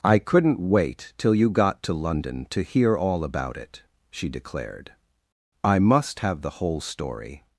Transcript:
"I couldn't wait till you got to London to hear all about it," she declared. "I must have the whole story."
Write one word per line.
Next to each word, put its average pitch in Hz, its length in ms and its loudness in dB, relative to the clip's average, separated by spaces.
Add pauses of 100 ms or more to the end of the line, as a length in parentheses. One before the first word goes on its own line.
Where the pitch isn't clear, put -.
"I 107 140 6
couldn't 160 420 2
wait 90 580 0
till 110 180 2
you 110 140 4
got 98 340 0
to 90 100 -4
London 76 560 -4
to 95 140 -4
hear 113 340 2
all 90 260 -2
about 67 340 -6
it," - 260 -18 (260)
she - 200 -8
declared. 62 640 -10 (720)
"I 98 160 4
must 120 420 2
have 90 220 -4
the 73 100 -6
whole 82 280 -4
story." 64 640 -10 (140)